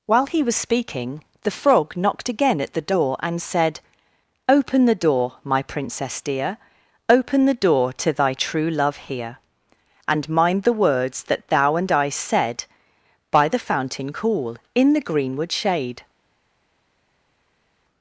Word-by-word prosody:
While 235 +5 +4
he 320 +3 -1
was 235 -5 0
speaking 155 - -3 0.2
the 210 -2 -2
frog 260 - +3
knocked 200 +6 -1
again 245 - +1
at 140 - -5
the 165 - -2
door, 150 -6 0
and 170 0 -3
said: 165 -2 -1 0.7
'Open 265 -1 +5
the 230 -2 +4
door, 130 -9 0
my 135 -1 +1
princess 135 -2 -6
dear, 140 +8 -4 0.5
Open 260 +3 +4
the 275 - +4
door 145 - +2
to 160 - 0
thy 140 -2 +1
true 160 +4 -1
love 145 -2 0
here! 120 -3 -9 0.7
And 155 -1 0
mind 170 +4 +2
the 240 - +4
words 130 - +1
that - - -3
thou 140 +2 +4
and 180 +2 -2
I 145 -3 +3
said - - -1 0.7
By 150 -1 +5
the 250 - -1
fountain 135 - -4
cool, 150 - -3 0.2
in 265 +4 +5
the 300 -2 +2
greenwood 150 - -3
shade. 145 - -2
160 Hz, 145 wpm, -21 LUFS, 135-225 Hz, 0.7 s, Open